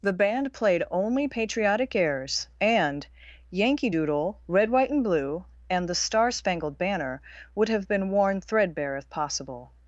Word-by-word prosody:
The 200 0 +2
band 220 +8 +1
played 205 -9 +2
only 225 - 0
patriotic 225 -1 0
airs, 140 -6 0
and" 190 -10 +2 0.5
Yankee 250 +6 +2
Doodle,"" 155 +3 -1
Red, 200 +6 +3
White, 260 +1 +4
and 290 -2 +2
Blue," 165 - -1 0.2
and 180 -1 -1
the" 180 - -3
Star 225 +6 +3
Spangled 165 - -3
Banner" 180 -9 -2 0.4
would 220 +1 +3
have 210 -4 -1
been 195 -2 0
worn 195 -1 +2
threadbare 170 -10 0
if 140 - -11
possible. 135 - -6
195 Hz, 150 wpm, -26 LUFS, 155-220 Hz, 0.5 s, White